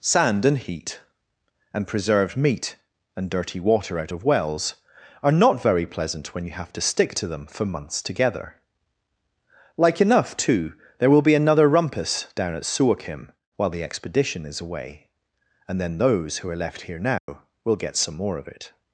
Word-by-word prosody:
Sand 100 +1 +3
and 140 +1 +5
heat, 90 - -8 0.8
and 105 -1 -2
preserved 100 -1 +1
meat 135 -4 0 0.4
and 95 0 -5
dirty 90 +1 -4
water 100 -3 +1
out 80 +1 -7
of 85 -2 -9
wells, 75 0 0 0.5
are 145 - +5
not 140 -5 +6
very 85 -1 +3
pleasant 80 -2 -6
when 90 -1 -7
you 85 - -8
have - - -10
to - - -7
stick - - +2
to - - -3
them 75 -3 -9
for 110 - -5
months 80 -4 -5
together. - - -2 1.2
Like 170 +2 +4
enough, 220 +3 +5
too, 80 -2 +1 0.3
there 130 +2 +5
will 150 +1 +8
be 155 0 +6
another 155 0 +6
rumpus 165 -2 +1
down - - -3
at - - -8
Suakim - - 0 0.3
while 100 -3 -1
the 85 -1 -6
expedition 130 - -2
is 75 +2 -8
away, 85 0 -11 0.6
and 95 0 -3
then 85 -2 -4
those 85 - +1
who 95 - -9
are 85 - -5
left 85 -1 -7
here - - -11
now 70 +1 -4 0.2
will - - +1
get - - -7
some 85 - +1
more 95 +1 -4
of 70 - -11
it." - - -16
95 Hz, 175 wpm, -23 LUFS, 85-130 Hz, 1.2 s, will